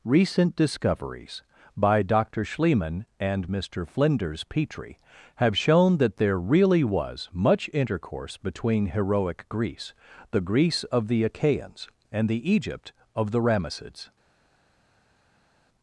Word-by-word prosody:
Recent 175 - +3
discoveries, 70 - -2 0.3
by 105 +1 +4
Doctor 110 +1 0
Schliemann 100 - 0 0.2
and 95 -2 -3
Mister 95 -2 -5
Flinders 100 - 0
Petrie, 155 +9 -6 0.4
have 115 -4 +2
shown 175 - +6
that 120 - +1
there 100 -3 +2
really 170 - +4
was 95 - -3
much 145 - +2
intercourse 125 - -4
between 110 -3 -2
Heroic 100 -3 -2
Greece, - - -5 0.4
the 100 - +1
Greece 135 - +2
of 120 -4 -1
the 115 -2 +2
Achaeans, 135 +3 -2 0.2
and 110 +1 0
the 115 - -2
Egypt 210 0 -1 0.2
of 110 -2 -2
the 120 - +1
Ramessids. 110 -10 -2
110 Hz, 120 wpm, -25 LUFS, 95-150 Hz, 0.4 s, shown